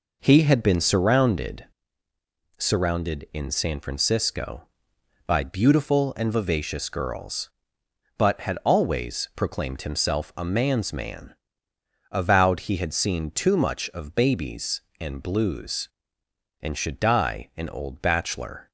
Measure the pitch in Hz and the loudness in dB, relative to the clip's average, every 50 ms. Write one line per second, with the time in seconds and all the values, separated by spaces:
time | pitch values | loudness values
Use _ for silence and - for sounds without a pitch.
0 | _ _ _ _ - - 135 156 156 143 143 120 - 104 92 87 - - - 95 | _ _ _ _ 6 8 8 8 8 6 4 4 4 2 2 2 2 2 2 4
1 | 90 104 123 135 135 127 98 71 62 - - - - _ _ _ _ _ _ _ | 4 4 4 4 4 4 2 0 -4 -6 -8 -12 -16 _ _ _ _ _ _ _
2 | _ _ _ _ _ _ _ _ _ _ _ _ - - 113 92 90 85 85 87 | _ _ _ _ _ _ _ _ _ _ _ _ -2 0 0 2 2 0 0 0
3 | 82 82 78 71 - _ - 76 71 65 65 - - 82 76 73 - 67 67 69 | -2 -2 -4 -4 -8 _ -8 -6 -6 -4 -4 -2 -2 -2 -4 -4 -6 -6 -4 -2
4 | - - 113 110 - - _ - - - 57 - - _ _ _ _ _ _ _ | 0 0 0 0 0 -2 _ -6 -8 -8 -10 -12 -14 _ _ _ _ _ _ _
5 | _ _ _ _ _ - 85 76 67 67 - 90 107 135 147 156 139 - 143 143 | _ _ _ _ _ 0 0 0 0 -2 -2 4 4 6 6 4 4 2 2 2
6 | 139 135 - - 113 113 107 117 98 87 82 78 76 - - 76 - - - 73 | 2 0 -2 -2 -2 0 0 0 0 0 0 0 0 -4 -6 -6 -6 -6 -4 -4
7 | 69 64 55 50 50 - - - - _ _ _ _ _ _ _ _ _ _ _ | -4 -4 -6 -8 -8 -10 -10 -10 -10 _ _ _ _ _ _ _ _ _ _ _
8 | _ _ _ - 110 98 - - - - 90 - _ - 156 214 185 - 78 62 | _ _ _ 2 2 2 2 0 -4 -6 -6 -2 _ 2 2 2 2 0 -2 -2
9 | 60 60 - - - - _ - 101 - - - 76 65 67 67 - 76 73 - | -4 -6 -8 -8 -10 -10 _ -4 -4 -4 -2 -4 -4 -4 -6 -6 -6 -6 -4 -2
10 | - 87 76 73 76 - _ - 87 87 95 113 127 143 135 120 98 - - 143 | -2 0 -2 -2 -4 -6 _ -6 -4 -2 0 0 0 0 0 0 -2 -4 -6 -6
11 | 110 110 95 85 - - - _ _ _ _ _ _ _ _ _ _ _ _ _ | -8 -8 -10 -12 -16 -18 -20 _ _ _ _ _ _ _ _ _ _ _ _ _
12 | _ _ - 101 90 90 101 95 92 92 92 87 - - 101 85 90 80 - - | _ _ -4 -2 2 6 6 8 8 6 4 0 -2 -4 -2 -2 -2 -4 -2 -2
13 | - 104 90 82 80 76 - - - 185 202 185 123 71 64 - - - - 85 | -2 0 0 -2 -2 -4 -4 0 2 2 4 4 2 0 -2 -6 -10 -8 -8 -10
14 | 78 76 - - 120 139 127 90 73 62 57 55 - - - - _ _ _ _ | -10 -4 0 2 2 2 2 0 -2 -6 -6 -8 -6 -6 -6 -8 _ _ _ _
15 | 82 76 69 69 - 90 92 107 113 95 71 55 - - - - - _ _ _ | -8 -8 -8 -6 -6 -2 0 0 0 0 -2 -4 -8 -8 -8 -8 -8 _ _ _
16 | _ _ _ _ _ _ _ _ _ _ _ _ - 78 76 - - - 71 - | _ _ _ _ _ _ _ _ _ _ _ _ -8 -6 -6 -4 -6 -6 -4 0
17 | 107 110 120 113 82 58 53 55 57 _ _ - 82 - - 64 71 69 64 - | 2 2 2 2 0 -2 -4 -8 -14 _ _ -8 -8 -8 -6 -8 -8 -8 -10 -2
18 | - 87 85 85 - - - - 60 55 - - - _ | 0 0 0 0 -2 -6 -8 -8 -10 -10 -12 -16 -18 _